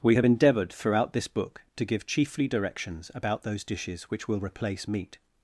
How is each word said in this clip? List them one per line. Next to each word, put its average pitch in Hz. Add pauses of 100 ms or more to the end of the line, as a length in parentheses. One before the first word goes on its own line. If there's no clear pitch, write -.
We 117
have 120
endeavoured 120
throughout 107
this 120
book - (140)
to 123
give 107
chiefly 147
directions 95
about 104
those 104
dishes 92
which -
will 104
replace 98
meat. 104 (240)